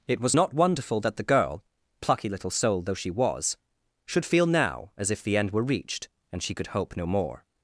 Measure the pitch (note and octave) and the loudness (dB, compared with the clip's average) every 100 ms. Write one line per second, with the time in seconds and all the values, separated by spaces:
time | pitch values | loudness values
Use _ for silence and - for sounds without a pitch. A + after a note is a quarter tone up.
0 | - A#2 B2 C#3+ F#3 C#3 F3+ E3+ - A2 | -2 0 4 4 4 4 4 2 0 0
1 | A2 - G#2+ C3+ C#2 D#2+ _ _ _ _ | 0 -4 2 4 4 -4 _ _ _ _
2 | - B2+ A2 G2 F#2 - A#2 F#2+ F2+ F#2+ | -2 0 -2 -6 -4 0 0 0 -2 -4
3 | F#2 F#2 B2 B1+ - - _ _ _ _ | -4 -2 -2 0 -6 -6 _ _ _ _
4 | - F3+ - F3 E3+ E3 A2+ B1 - - | -2 -2 2 2 4 2 2 -2 -14 -4
5 | G2+ G#2 - G2+ G2+ G#2+ B2+ A2+ - - | -2 0 0 0 2 0 0 -2 -4 -12
6 | - _ _ F2+ - G2 F2+ G#2 F2 - | -12 _ _ -8 -6 -6 -4 -4 -4 -4
7 | E2+ G2 D#2 B1 _ _ | -2 0 -2 -8 _ _